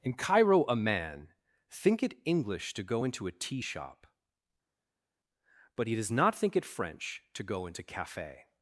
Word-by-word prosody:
In 125 - -2
Cairo 195 - +6
a 120 - +2
man 85 -9 -1 0.4
think 215 +6 +2
it 255 - -1
English 160 -10 -1
to 110 - -6
go 115 +5 -2
into 125 -6 -3
a 90 - -5
tea 130 +8 -5
shop; 120 - -8 1.7
but 120 - -1
he 115 - -1
does 110 -1 -2
not 145 - +5
think 205 -3 -1
it 185 - +2
French - - -7
to - - -7
go 90 -1 -5
into 85 - -11
cafe. - - -9
120 Hz, 165 wpm, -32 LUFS, -, 1.7 s, Cairo